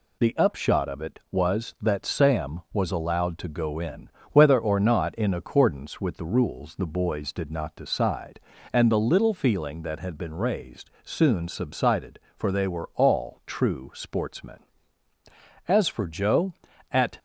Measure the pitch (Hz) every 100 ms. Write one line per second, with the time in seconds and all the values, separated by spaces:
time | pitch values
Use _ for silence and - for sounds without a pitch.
0 | _ _ 117 - 196 - - 82 71 71
1 | 78 - _ 95 87 104 113 - 107 101
2 | - - 143 113 71 82 _ 107 90 87
3 | 82 85 90 85 85 76 80 76 85 -
4 | - _ - 147 147 127 110 101 107 110
5 | 80 - 104 87 - 139 120 69 71 -
6 | 95 - 82 117 104 64 78 - 87 82
7 | 90 76 76 - 78 80 76 - 73 -
8 | 113 85 - - - - - 120 120 110
9 | 110 180 226 196 131 95 73 80 80 78
10 | 92 80 82 78 120 104 64 - - _
11 | - - 156 95 85 - 80 - 123 104
12 | 65 - _ _ 101 98 98 85 82 -
13 | 135 80 58 - - - 120 76 67 -
14 | - 95 76 - - - _ _ _ _
15 | _ _ _ - - - - 202 175 -
16 | 90 80 98 131 190 - _ _ _ 131
17 | 123 -